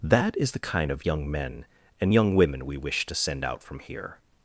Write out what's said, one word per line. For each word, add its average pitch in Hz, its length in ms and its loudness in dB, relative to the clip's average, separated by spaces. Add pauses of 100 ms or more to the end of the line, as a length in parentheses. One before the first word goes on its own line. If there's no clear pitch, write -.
That 127 340 4
is 147 140 0
the - 80 -8
kind 78 320 -2
of 71 160 -4
young 76 260 -2
men 69 360 -6 (340)
and 98 140 4
young 104 240 4
women 69 300 4
we 71 100 -6
wish 69 300 -4
to - 80 -10
send 67 300 -4
out 64 180 -6
from - 180 -14
here. - 380 -12 (260)